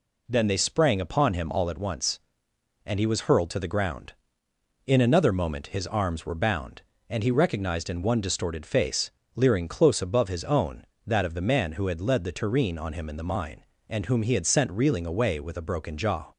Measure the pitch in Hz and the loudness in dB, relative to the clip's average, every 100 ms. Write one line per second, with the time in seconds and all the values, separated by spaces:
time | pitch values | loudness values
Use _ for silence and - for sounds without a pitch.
0 | _ _ - 120 110 95 - - 156 98 | _ _ -2 2 2 2 0 4 4 4
1 | 87 - 139 87 80 87 85 76 98 71 | 0 2 2 2 -2 0 -2 -2 -6 -4
2 | - - _ _ _ _ _ _ - 101 | -4 -6 _ _ _ _ _ _ -4 0
3 | 110 110 - 120 87 98 85 98 95 64 | 0 0 4 4 4 -4 -2 -2 -2 -4
4 | - - _ _ _ _ _ _ - 131 | -14 -20 _ _ _ _ _ _ 2 4
5 | 120 160 147 92 85 73 - 98 90 107 | 6 6 4 2 -2 -4 -6 -6 -2 -2
6 | 95 80 - 82 110 90 64 - _ _ | 0 -2 -6 -2 0 0 -4 -16 _ _
7 | _ 113 123 123 175 107 92 85 - 87 | _ -2 0 2 2 0 -2 -2 -4 -2
8 | 95 120 92 - 87 80 - 135 69 - | 0 0 0 -2 -4 -4 -2 0 0 -2
9 | - _ _ - 127 98 85 - 160 - | -6 _ _ 2 2 4 -2 4 4 4
10 | 90 113 95 87 76 147 80 60 - _ | 0 0 0 -4 0 0 0 -6 -18 _
11 | - 107 90 85 95 139 85 78 95 82 | -2 0 0 -2 0 0 0 -2 -2 -2
12 | 101 127 90 - 107 131 110 82 82 80 | 0 0 -2 -4 -2 0 0 -2 -6 -6
13 | 78 76 85 95 78 55 _ _ _ 110 | -8 -6 -4 -4 -6 -12 _ _ _ -6
14 | 98 123 110 120 85 156 127 92 147 98 | 0 0 2 0 2 0 0 0 0 0
15 | 82 90 117 78 76 82 82 85 80 78 | -2 0 0 -2 -6 -8 -4 -6 -6 -4
16 | 104 85 - | -2 -2 -6